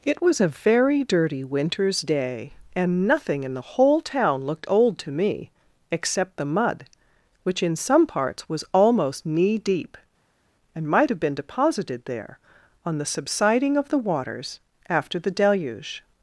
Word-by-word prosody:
It 290 +4 -1
was 345 -8 +3
a 190 - +5
very 245 - +3
dirty 160 - 0
winter's 165 +8 -1
day, 125 -5 -3 0.2
and 180 +1 0
nothing 280 - +1
in 130 0 -7
the 125 -1 -11
whole 285 +5 +5
town 210 - 0
looked 155 +2 -6
old 220 -2 +4
to 155 - -9
me, 190 +8 -2 0.4
except 185 +3 -2
the 145 - -4
mud, 205 +11 -1 0.6
which 185 +1 -2
in 170 -2 +1
some 290 - +4
parts 135 - -5
was 155 -1 -5
almost 195 - +4
knee 175 +7 +2
deep, 195 -4 -3 0.8
and 160 -1 -6
might 255 - +4
have 235 - -3
been 150 -3 -1
deposited 145 - -2
there, 120 -6 -9 0.5
on 165 -3 -3
the 145 - -4
subsiding 215 - +1
of 285 0 0
the 295 - +1
waters 175 - -5 0.3
after 180 - -1
the 195 +3 -3
Deluge. 185 - -1
180 Hz, 160 wpm, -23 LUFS, 145-230 Hz, 0.8 s, a